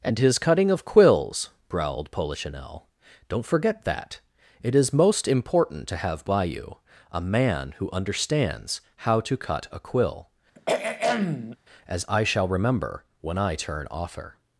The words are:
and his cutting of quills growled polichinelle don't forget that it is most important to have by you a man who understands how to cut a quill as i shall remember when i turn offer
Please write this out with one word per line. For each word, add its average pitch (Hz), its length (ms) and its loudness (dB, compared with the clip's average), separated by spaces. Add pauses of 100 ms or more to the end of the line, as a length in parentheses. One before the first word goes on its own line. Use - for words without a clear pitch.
and 117 140 0
his 127 220 4
cutting 190 320 4
of 180 140 0
quills 101 640 6 (200)
growled 76 420 -2
polichinelle 71 760 -6 (420)
don't - 160 -4
forget 214 380 0
that - 360 -6 (440)
it 123 120 0
is 139 160 6
most 175 360 4
important 120 640 0
to 92 80 -6
have 85 280 -4
by 98 220 0
you - 320 -8 (340)
a 87 100 -6
man 90 560 0
who 95 140 -4
understands 98 880 -2 (160)
how 113 240 2
to 131 140 -2
cut - 360 -6
a - 80 -12
quill - 500 -2 (1600)
as 90 200 -4
i 107 160 2
shall 101 240 0
remember 95 580 0 (160)
when 82 160 -4
i 95 180 0
turn 73 340 -8
offer - 460 -10 (240)